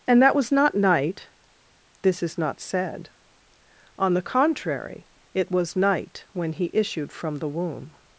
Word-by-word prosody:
And 245 0 +8
that 270 +2 +7
was 280 -3 +1
not 280 +1 +5
night, 180 -4 +2 0.7
this 185 -2 +2
is 170 +1 -4
not 160 -2 -3
said; 185 0 -4 0.9
on 190 -2 +2
the 180 - +1
contrary, 275 - -1 0.3
it 185 -1 -1
was 180 0 0
night 195 +1 0
when 170 -4 -4
He 175 0 -2
issued 175 -9 -1
from 155 -3 -6
the 150 - -4
womb. 160 -2 -6
185 Hz, 155 wpm, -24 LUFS, 165-205 Hz, 0.9 s, And